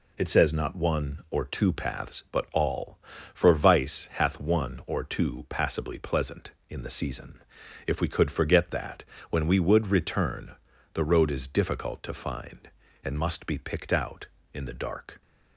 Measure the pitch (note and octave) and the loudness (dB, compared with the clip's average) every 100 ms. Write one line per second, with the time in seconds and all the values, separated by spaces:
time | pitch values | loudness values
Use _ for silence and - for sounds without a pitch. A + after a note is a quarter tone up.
0 | _ - F#2+ G2 D#2+ D#2 D2 - E2 D#2 | _ -2 4 6 6 2 -2 0 0 0
1 | C#2+ C#2+ - D2 C2+ - G2 D#2+ - G1+ | -2 -8 -4 -4 -2 0 0 2 -4 -6
2 | G1+ - - D2+ - E2 D2 B1+ - - | -8 -10 -4 -4 -2 0 0 -2 -10 -14
3 | - - - - F2+ D#2 F#2 E2 C2 - | -20 -18 -18 4 6 8 6 6 2 -2
4 | - - D2 - D2 E2 B1+ C2 - D2+ | -2 -2 -2 -2 -2 0 -2 -8 -6 -6
5 | C#2 - D#2+ B1 - - D2+ - - - | -4 -2 -2 -2 -8 -4 -2 -4 -6 -10
6 | - D#2 C#2+ D#2 - _ _ D2+ B1 - | -2 0 0 -6 -16 _ _ -10 -4 -2
7 | C#2+ C2 - - _ - - - - - | -2 -6 -10 -20 _ -20 -20 -10 -4 -2
8 | - - D#2+ - D#2 F2 - - - - | 0 2 2 2 4 4 4 -6 -6 -12
9 | - - - E2 D#2 F#2+ E2+ A2 G#2 F#2+ | -18 -20 -4 -2 2 2 6 4 6 0
10 | - - D2+ A1 G1+ - _ _ _ - | 2 0 -2 -4 -14 -20 _ _ _ -4
11 | D#2 E2+ D2+ C#2 - - F#2+ - A#1 A1+ | 4 4 4 0 -2 0 0 -2 -6 -8
12 | - - - A#1+ - - - _ _ _ | -10 -8 -6 -6 -10 -16 -20 _ _ _
13 | - D2 E2+ - - C#2+ - - - D#2+ | -6 -2 0 0 -2 -6 -4 -8 -2 -2
14 | A#1 - - _ _ - C2 B1+ - - | -2 -10 -18 _ _ -8 -8 -6 -8 -8
15 | - - _ _ _ | -16 -20 _ _ _